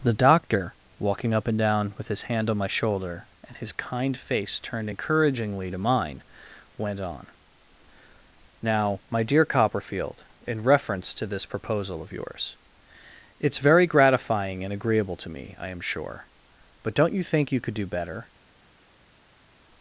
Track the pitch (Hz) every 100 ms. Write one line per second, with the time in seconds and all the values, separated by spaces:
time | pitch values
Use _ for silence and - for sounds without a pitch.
0 | 131 107 123 165 - 104 92 - _ -
1 | 101 98 117 110 113 110 110 107 104 -
2 | - 104 - 117 110 107 98 - 113 98
3 | 92 87 - _ - - 110 - - 123
4 | 135 123 - 120 101 - - 117 107 101
5 | - 156 156 123 107 98 92 92 107 127
6 | 80 67 - - - - - - 104 101
7 | 92 69 - - _ _ _ _ - -
8 | - - _ _ - _ 113 110 104 98
9 | _ 113 113 147 156 135 110 101 - 95
10 | 78 - - - - 110 117 143 - 95
11 | - - 107 101 - 101 - 107 101 82
12 | 80 - - - - - _ _ _ -
13 | - - - _ 147 - 139 165 180 147
14 | 135 131 - 107 98 92 95 101 113 110
15 | 98 85 87 76 60 92 92 90 - 85
16 | - - - _ _ _ - _ - -
17 | 165 190 170 156 143 127 120 110 98 87
18 | 85 95 - _ _ _ _ _ _ _
19 | _ _ _ _ _ _ _ -